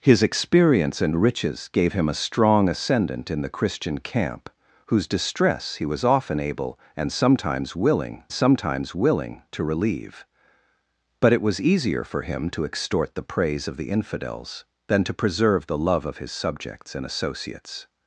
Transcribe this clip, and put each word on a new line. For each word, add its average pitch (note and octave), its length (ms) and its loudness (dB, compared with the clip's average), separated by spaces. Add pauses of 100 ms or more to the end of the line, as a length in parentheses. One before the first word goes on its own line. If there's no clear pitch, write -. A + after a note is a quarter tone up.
His A2 220 8
experience A#2 760 4
and E2 220 2
riches G2+ 500 0
gave F2+ 220 2
him E2 160 2
a D2 60 -2
strong G#2+ 520 4
ascendant E2 640 -2
in D2+ 140 -2
the C#2 100 -6
Christian F2 460 -4
camp, D2+ 500 -4 (380)
whose G#2 180 2
distress - 720 -2
he E2 100 -4
was D2 180 -4
often B2 360 2
able, C#2 400 -6 (180)
and D2 140 -4
sometimes D#2 640 2
willing E2+ 560 -2
sometimes D#2 640 0
willing, E2 560 -2
to - 140 -4
relieve. D#2 600 -4 (920)
But A#2 140 6
it A2+ 100 4
was G#2 180 0
easier B2 440 0
for C#2+ 180 -6
him C#2+ 280 -4
to D#2+ 140 -4
extort - 520 -4
the - 100 -8
praise D2 400 -2
of C2+ 100 -8
the D2+ 140 -8
Infidels, C2 720 -6 (240)
than G2 160 2
to F#2 100 -2
preserve G2 540 2
the D2+ 120 -2
love D#2+ 260 2
of C#2+ 140 -8
his B1 120 -10
subjects - 640 -8
and C2+ 100 -6
associates. - 840 -8 (200)